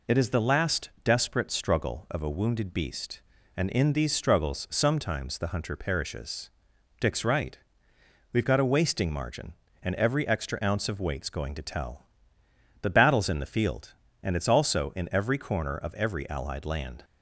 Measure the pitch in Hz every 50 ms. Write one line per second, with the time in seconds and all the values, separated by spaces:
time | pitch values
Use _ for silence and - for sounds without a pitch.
0 | _ - 117 131 127 101 - 120 110 123 135 151 165 160 - - - - _ -
1 | _ 117 113 123 - - - 127 107 - - - - - 87 78 - 65 58 -
2 | - - - 80 78 76 73 85 104 117 120 110 107 92 82 90 78 65 - -
3 | - - - - _ _ _ _ _ _ _ - 92 98 - 127 139 151 139 151
4 | 156 147 - - - 135 110 87 78 73 69 - - _ - - - 147 156 156
5 | - 101 80 69 67 67 - - 101 87 - 87 - - 78 - - - 92 85
6 | 73 - - 57 58 - - - - - _ _ _ _ _ _ _ _ _ _
7 | - 107 - - - 113 135 151 - - - - _ _ _ _ _ _ _ _
8 | _ _ _ _ _ _ - - - - 131 135 135 123 135 151 170 - - -
9 | 95 82 76 71 64 60 - - - - - _ _ _ _ _ - 92 90 -
10 | 107 117 127 147 143 - 110 - - - - - 113 101 101 101 - - 104 98
11 | 95 82 69 69 - - - 82 71 67 71 69 - - - 80 69 60 62 -
12 | _ _ _ _ _ _ _ _ _ _ _ _ _ _ _ - - 101 87 113
13 | 120 147 143 113 98 - 85 73 69 - - 110 110 87 58 55 - - - _
14 | _ _ _ _ - 95 90 87 - 117 113 143 151 - - 80 71 73 - 92
15 | 87 - - 98 101 117 135 139 - - 107 87 78 71 71 - - 85 - -
16 | 104 113 101 76 65 - 76 69 65 73 67 67 73 76 80 78 67 64 62 -
17 | - _ _ _